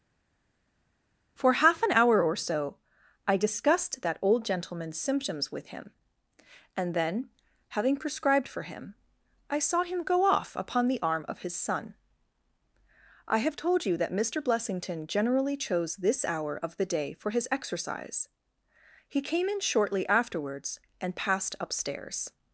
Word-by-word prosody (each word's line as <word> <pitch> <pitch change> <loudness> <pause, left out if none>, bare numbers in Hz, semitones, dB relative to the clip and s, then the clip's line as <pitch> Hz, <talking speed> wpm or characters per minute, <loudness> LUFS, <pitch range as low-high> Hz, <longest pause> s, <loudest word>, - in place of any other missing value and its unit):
"'For 255 -2 +5
half 325 +5 +6
an 450 - +4
hour 230 - +7
or 160 +4 +2
so 150 -7 -2 0.5
I 195 -1 +5
discussed 260 - +2
that 165 -2 -1
old 225 +4 +4
gentleman's 175 -5 -4
symptoms 270 - -1
with - - -9
him, - - -12 0.9
and 180 -2 -2
then, 175 +10 -1 0.4
having 260 +7 +1
prescribed 280 -2 +2
for - - -7
him, - - -12 0.6
I 290 - +1
saw 345 +4 +3
him 355 -1 -4
go 365 +1 +3
off 390 - +3
upon 245 0 0
the 255 -1 0
arm 160 -1 0
of - - -8
his 180 -1 -5
son. - - -3 1.3
"I 220 - +3
have 300 +6 0
told 355 -1 +1
you 180 -4 +1
that 170 +1 -1
Mister 225 +10 0
Blessington 195 - -2
generally 260 +8 +2
chose 175 - -1
this 230 +7 +1
hour 155 -3 -2
of 165 0 -7
the 195 - +1
day 155 -6 -3
for 210 - -5
his 240 +2 0
exercise. 265 - -3 0.8
He 280 - 0
came 335 +6 0
in 410 0 -2
shortly 205 - +1
afterwards 165 - 0 0.2
and 180 -1 -4
passed 190 -1 0
upstairs. - - -4
220 Hz, 150 wpm, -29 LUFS, 175-280 Hz, 1.3 s, hour